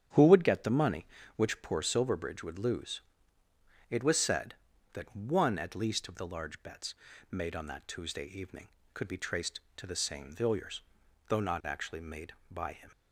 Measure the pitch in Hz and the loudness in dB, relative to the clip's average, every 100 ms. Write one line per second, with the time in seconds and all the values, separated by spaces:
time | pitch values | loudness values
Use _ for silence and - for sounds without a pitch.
0 | _ - 151 190 165 95 107 131 147 80 | _ 8 10 10 8 2 2 2 2 0
1 | - - - - 110 - - 85 - 117 | -8 -20 -16 0 0 0 -2 -2 2 2
2 | 127 87 69 82 82 87 117 90 - - | 2 0 -4 -6 -10 -4 -2 -2 -4 -12
3 | _ _ _ _ _ _ _ - _ 117 | _ _ _ _ _ _ _ -20 _ 0
4 | 131 160 - 80 - - _ _ _ - | 2 2 2 0 -2 -16 _ _ _ -12
5 | - 98 110 180 147 92 85 92 110 104 | -10 -10 0 2 4 2 -4 -2 -2 -2
6 | - 90 87 85 78 - - - - - | -6 -10 -8 -6 -8 -10 -14 -10 -12 -12
7 | - - - 95 85 82 76 69 - - | -20 -20 -8 -4 -4 -4 -8 -10 -10 -8
8 | 82 - 73 98 92 69 - _ _ - | -8 -8 -8 -10 -10 -12 -18 _ _ -8
9 | 110 92 - 87 82 - _ - 92 87 | -6 -4 -4 -4 -4 -8 _ -16 -8 -4
10 | - 73 67 101 117 101 - - - _ | -4 -6 -12 0 2 2 -2 -14 -14 _
11 | _ _ _ 107 98 85 76 71 - 82 | _ _ _ 0 0 -2 -4 -6 -8 -10
12 | 80 78 82 - _ 90 80 76 - _ | -10 -12 -14 -18 _ -8 -8 -8 -20 _
13 | _ | _